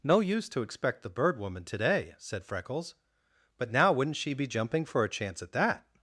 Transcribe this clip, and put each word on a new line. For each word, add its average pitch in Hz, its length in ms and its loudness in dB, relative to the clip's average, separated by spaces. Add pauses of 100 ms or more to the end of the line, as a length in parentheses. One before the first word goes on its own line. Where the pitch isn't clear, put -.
"No 165 160 6
use 208 300 0
to 170 140 -2
expect - 400 -4
the - 60 -8
Bird 135 280 0
Woman 92 260 -6
today," 107 540 0
said - 260 -8
Freckles; 127 520 -8 (600)
"but 113 140 -4
now 156 220 6
wouldn't 139 240 0
she 147 160 -4
be 135 140 -2
jumping 120 380 0
for 127 180 2
a 104 60 0
chance 98 320 -6
at 90 120 -14
that?" 190 380 0 (140)